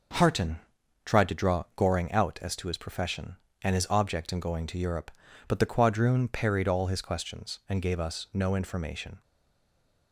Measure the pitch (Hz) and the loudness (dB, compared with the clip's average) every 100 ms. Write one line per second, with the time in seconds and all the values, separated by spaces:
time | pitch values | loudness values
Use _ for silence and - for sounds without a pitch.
0 | _ - 175 - 85 78 _ _ _ _ | _ 4 4 4 -4 -4 _ _ _ _
1 | - 107 95 87 98 87 - - 95 92 | 2 4 4 2 2 2 -2 0 2 2
2 | 87 107 85 - 90 - 90 82 - - | 2 0 0 -2 -10 -6 -6 -8 -8 -4
3 | 90 - 82 90 _ _ 95 92 90 104 | -4 -4 -10 -16 _ _ 0 0 2 2
4 | 101 85 - 90 85 82 82 90 90 82 | 2 -2 -4 -4 -2 -4 -4 -4 -2 -4
5 | - - - - - 110 107 - 117 107 | -8 -20 -20 -20 -4 0 2 4 4 4
6 | 120 127 123 - 110 98 95 90 95 95 | 2 2 0 -2 0 2 2 2 0 -2
7 | - 82 - - - - _ 95 90 87 | -4 -6 -6 -12 -12 -14 _ -2 0 -2
8 | 82 - - 101 95 95 92 95 76 78 | -4 -6 -6 -2 0 0 -2 -4 -6 -8
9 | - 90 _ _ _ _ _ _ _ _ | -12 -16 _ _ _ _ _ _ _ _
10 | _ | _